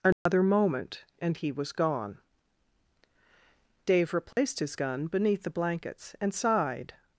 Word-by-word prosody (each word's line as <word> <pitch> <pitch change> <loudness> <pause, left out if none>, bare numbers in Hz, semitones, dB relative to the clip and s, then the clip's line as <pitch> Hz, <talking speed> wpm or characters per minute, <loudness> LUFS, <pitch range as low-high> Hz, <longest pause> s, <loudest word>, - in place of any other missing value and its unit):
Another 185 -1 +4
moment 190 -8 +2 0.2
and 170 -2 -1
he 155 -2 -3
was 140 +1 -5
gone. 135 - -1 1.7
Dave 175 -3 +4
replaced 245 +10 -1
his 150 -2 -3
gun 140 +2 -3
beneath 200 +2 +1
the 175 - -4
blankets 170 +1 -5
and 200 -1 0
sighed. 220 +1 0
170 Hz, 125 wpm, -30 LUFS, 150-195 Hz, 1.7 s, Another